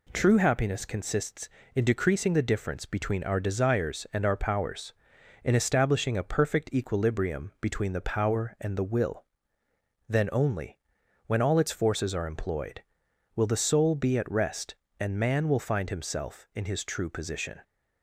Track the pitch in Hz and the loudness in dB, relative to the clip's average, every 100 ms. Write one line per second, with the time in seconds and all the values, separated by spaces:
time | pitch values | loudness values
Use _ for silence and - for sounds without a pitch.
0 | _ - 180 214 185 120 107 98 - 107 | _ 2 4 6 4 2 -2 -2 -6 -8
1 | - 104 - - - - - - 120 117 | -2 -4 -4 -14 -18 -18 -4 0 2 4
2 | - 196 196 165 120 107 - 67 - 98 | 2 2 2 2 2 -2 -2 -8 -6 -6
3 | - 98 90 98 98 101 127 117 80 - | -2 -2 0 0 0 0 2 2 0 -6
4 | - 104 104 98 - 104 76 - - _ | -6 -2 0 0 0 0 -2 -6 -16 _
5 | _ _ - - - 120 - 135 135 143 | _ _ -20 -6 0 2 4 2 4 2
6 | - 110 - - 147 160 - 131 - 101 | 2 -2 0 0 2 0 0 -4 -2 0
7 | 113 107 95 71 82 _ 107 - 98 92 | 2 2 -2 -2 -8 _ -6 -2 -2 -2
8 | - 107 107 113 117 - 110 95 98 117 | -4 0 0 0 -4 -6 -4 -2 0 0
9 | 101 - _ _ _ _ _ _ _ _ | 0 -4 _ _ _ _ _ _ _ _
10 | - 110 101 123 143 92 65 - _ _ | -2 0 2 2 0 0 -8 -14 _ _
11 | _ _ - 113 131 160 151 - 110 104 | _ _ -2 2 4 4 2 2 0 2
12 | 101 95 82 78 92 78 58 - _ _ | -2 -2 -4 -6 -4 -4 -6 -12 _ _
13 | _ _ _ - 110 113 - 151 160 151 | _ _ _ -2 0 0 2 4 4 2
14 | 131 127 - 104 90 - - - _ _ | 2 0 0 0 -2 -4 -12 -16 _ _
15 | 101 98 117 139 156 131 - 104 92 87 | -4 0 0 2 2 0 0 -2 -2 -6
16 | - 78 69 - _ - 98 95 - - | -4 -6 -6 -12 _ -8 -4 -4 -4 -4
17 | 85 - 80 73 - - _ _ _ _ | -4 -6 -8 -6 -8 -10 _ _ _ _